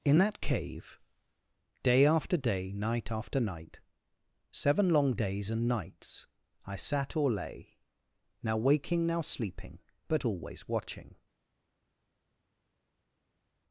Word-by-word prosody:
In 145 Hz, 0 st, +6 dB
that 205 Hz, +4 st, +4 dB
cave, -, -, -4 dB, 0.8 s
day 130 Hz, +2 st, +6 dB
after 160 Hz, +3 st, +3 dB
day, 95 Hz, -8 st, -1 dB
night 115 Hz, +3 st, -2 dB
after 110 Hz, +4 st, -3 dB
night, 85 Hz, -10 st, -4 dB, 0.7 s
seven 160 Hz, +7 st, +3 dB
long 145 Hz, -5 st, +4 dB
days 100 Hz, -2 st, -2 dB
and 115 Hz, +1 st, 0 dB
nights, 115 Hz, -8 st, -4 dB, 0.4 s
I 100 Hz, 0 st, -6 dB
sat 145 Hz, -, +1 dB
or 145 Hz, -3 st, +3 dB
lay, 105 Hz, -, -6 dB, 0.6 s
now 110 Hz, -1 st, 0 dB
waking 145 Hz, +8 st, +2 dB
now 170 Hz, 0 st, +1 dB
sleeping, 115 Hz, -, -2 dB, 0.3 s
but 155 Hz, -2 st, +1 dB
always 100 Hz, -9 st, -4 dB
watching. -, -, -5 dB
125 Hz, 110 wpm, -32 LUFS, 105-150 Hz, 0.8 s, In